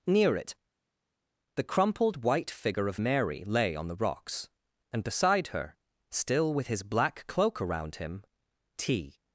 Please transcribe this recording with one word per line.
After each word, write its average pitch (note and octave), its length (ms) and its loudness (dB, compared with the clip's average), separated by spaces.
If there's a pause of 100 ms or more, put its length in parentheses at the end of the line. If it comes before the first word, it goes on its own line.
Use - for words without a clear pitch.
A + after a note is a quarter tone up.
Near F#3 280 6
it, - 220 -4 (1000)
the B2+ 80 -2
crumpled G3+ 640 2
white B2+ 260 2
figure G2+ 380 0
of G2 120 -4
Mary A2+ 480 0
lay G#2 300 2
on D#2+ 120 -4
the F2 80 -6
rocks. - 540 -4 (420)
And A2+ 120 -2
beside F#3 440 2
her, - 280 -6 (340)
still D#3 440 0
with C#3 140 -2
his G2+ 160 -4
black A2 440 -2
cloak G#3+ 340 0
around E2 340 -4
him, F2 280 -8 (540)
T - 380 -2 (180)